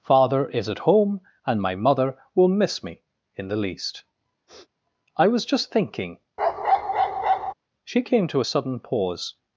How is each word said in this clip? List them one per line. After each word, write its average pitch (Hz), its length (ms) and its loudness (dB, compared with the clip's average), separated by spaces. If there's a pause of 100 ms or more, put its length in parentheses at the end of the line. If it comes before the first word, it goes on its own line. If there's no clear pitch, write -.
Father 135 460 4
is 113 180 -4
at 104 120 -6
home, 202 420 2 (240)
and 113 160 0
my 92 140 -2
mother 131 420 2 (180)
will 185 120 6
miss 190 360 0
me 85 160 -12 (360)
in 95 120 -10
the 101 80 -4
least. 98 480 -6 (1120)
I 170 120 4
was 240 180 0
just - 260 -2
thinking" 107 460 -2 (1700)
She - 180 -2
came 226 260 0
to 139 140 0
a 117 40 0
sudden 127 360 -2
pause. 92 560 -4 (200)